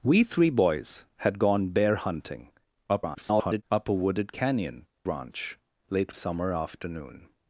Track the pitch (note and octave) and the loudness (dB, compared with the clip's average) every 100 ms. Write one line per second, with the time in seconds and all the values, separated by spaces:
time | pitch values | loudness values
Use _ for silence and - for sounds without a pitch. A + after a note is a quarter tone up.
0 | A#2+ F#3+ A#3 - E3 A#2+ F2+ D2+ - - | 6 4 4 4 4 6 4 2 -4 -10
1 | _ _ G#2 G2 G#2 G2+ F#2+ F#2 G#2 G#2 | _ _ -2 2 2 4 2 2 2 2
2 | G2+ E2 - B1 A#1+ _ _ _ - G2+ | -2 -6 -8 -12 -14 _ _ _ -4 -2
3 | E2 D2 - G#2+ - G#2+ _ G#2+ - F#2+ | -2 -8 0 0 0 -4 _ -2 0 0
4 | F#2+ G2 G2+ - C3 C3 E2 B1 - _ | 0 0 -4 -4 -2 -2 -4 -10 -20 _
5 | F2+ D2+ B1+ - - - _ _ _ F#2+ | -6 -6 -8 -12 -12 -14 _ _ _ -2
6 | F#2+ - F#2 E2+ F#2 F2 D#2 - F2 E2 | -2 -4 -6 -4 -2 -2 -6 -8 -10 -10
7 | C#2 - E2+ _ | -12 -18 -20 _